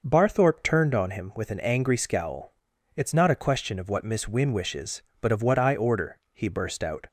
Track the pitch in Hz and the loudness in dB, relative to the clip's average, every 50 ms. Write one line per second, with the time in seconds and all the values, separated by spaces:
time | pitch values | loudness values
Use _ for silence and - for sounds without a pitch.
0 | - 127 - 160 190 214 - - 190 160 160 - - - - 160 160 147 127 107 | 0 4 4 4 4 4 4 6 4 4 4 2 -2 0 2 2 2 2 2 0
1 | 92 92 98 104 90 95 - - 107 - 104 - - 113 123 127 131 131 127 117 | 0 -2 -4 -8 -10 -10 -6 -8 -6 -6 -6 -4 -2 0 0 0 2 2 0 0
2 | - - - 92 85 80 67 69 - - _ _ _ _ _ _ _ _ _ - | 0 -2 -2 -2 -2 -4 -8 -10 -12 -16 _ _ _ _ _ _ _ _ _ -6
3 | 139 - - 160 175 175 139 - - - 139 - - - 107 92 90 101 101 - | -4 0 2 4 4 4 2 0 0 -2 -2 -2 -2 -6 -8 -6 -4 -4 -4 -4
4 | - 110 113 107 - - 107 123 143 139 117 98 87 - - 71 - - - - | -2 -2 -4 -4 -4 -2 0 0 0 2 0 -2 -2 -4 -6 -8 -8 -8 -10 -12
5 | _ _ _ _ - 113 110 104 117 123 131 131 127 135 143 - 110 120 117 98 | _ _ _ _ 0 0 0 2 2 2 2 4 2 2 2 2 2 0 2 0
6 | 80 - - _ _ _ _ - 117 98 92 92 92 - - - 87 80 78 - | -2 -6 -8 _ _ _ _ -4 -4 -4 -2 -4 -4 -4 -4 -6 -4 -6 -6 -8
7 | - - | -10 -16